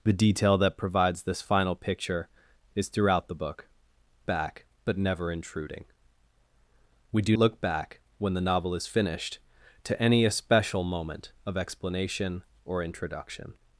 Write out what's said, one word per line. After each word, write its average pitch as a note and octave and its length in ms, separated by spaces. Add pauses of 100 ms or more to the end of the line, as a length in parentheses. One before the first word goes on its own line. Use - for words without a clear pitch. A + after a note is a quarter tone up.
The G#2+ 100
detail G2 440
that F#2+ 200
provides F#2 460
this - 180
final F#2 340
picture F2+ 520 (480)
is G2+ 120
throughout G2 400
the F2 80
book D2+ 320 (580)
back D#2+ 400 (200)
but G2 140
never F2 320
intruding. E2 540 (1300)
We G#2+ 100
do G#2+ 160
look A2+ 220
back, D#2+ 400 (180)
when F#2+ 160
the F2+ 60
novel F2+ 340
is F2 120
finished, - 520 (460)
to - 180
any A#2 220
especial G#2+ 600
moment E2 480 (140)
of F#2 100
explanation F#2 840 (220)
or F2+ 180
introduction. E2 720 (260)